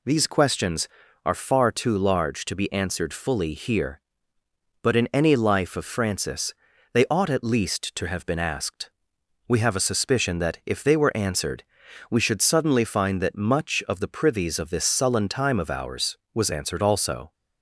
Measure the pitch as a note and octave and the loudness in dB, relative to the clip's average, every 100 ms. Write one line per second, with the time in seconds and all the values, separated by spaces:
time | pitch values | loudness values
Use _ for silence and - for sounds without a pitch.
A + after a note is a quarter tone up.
0 | B2 D#3 - - C#3+ - G2 D#2+ - _ | 0 0 2 2 2 2 -2 -2 -6 _
1 | _ _ - F2+ - C3+ A#2+ - B2 G2+ | _ _ -4 -4 0 2 4 2 0 2
2 | G2 F#2 D#2 - - F#2 G2 G2 F#2+ - | 2 2 0 -4 -8 -4 -4 -2 -4 -4
3 | D#2+ - - B2 D#2+ D2 - G#2 C2+ C#2 | -6 -4 -2 0 -2 -4 -2 0 -2 -8
4 | _ _ _ _ _ _ _ _ A2+ A#2 | _ _ _ _ _ _ _ _ 0 2
5 | A#2 C3+ D#3 C3+ G#2+ G2 F2+ F2+ - - | 2 2 4 4 4 2 0 -6 -6 -2
6 | A2+ F#2+ - C#2 - - _ _ _ A#2+ | -2 -2 -6 -6 -8 -8 _ _ _ 2
7 | - E3 F#3 C3 A2+ A#2 F2+ - - - | 2 2 0 -2 0 0 0 -4 -8 -8
8 | F2 F2 - E2+ E2+ C#2+ - _ - _ | -6 -6 -4 -2 -2 -2 -8 _ -16 _
9 | _ _ _ _ - A#2+ A#2 F#2+ - G2+ | _ _ _ _ -2 2 2 0 -2 -2
10 | - B2 - E2+ E2+ - - G2 C#3 D#3 | 0 0 0 0 -2 -4 -6 -2 2 4
11 | C#3+ G#2+ G2 F2+ D2+ B1 _ _ - - | 4 2 -2 -2 -4 -6 _ _ -20 -20
12 | - A#2+ - G#2 - E3 D#3 B2 A2+ G#2+ | -2 0 2 2 4 4 4 2 2 0
13 | G2 F#2+ F#2 G2 G#2 C#3 - - - F#2+ | 0 0 -2 -2 0 0 0 -4 -2 -4
14 | G2 - F#3 G#2+ E2+ D#2+ D#2 E2 - - | -6 2 2 2 -2 -4 -4 -2 0 0
15 | C3 A#2 G2+ - C#3 A2+ D#2 C2+ B1+ B1 | 2 2 0 0 0 0 -2 -4 -6 -6
16 | - - _ - E2+ D#2 D2 F2 G#2 G2+ | -6 -6 _ -2 -2 -2 -4 0 2 2
17 | - B1+ C2+ _ _ _ | -2 -6 -10 _ _ _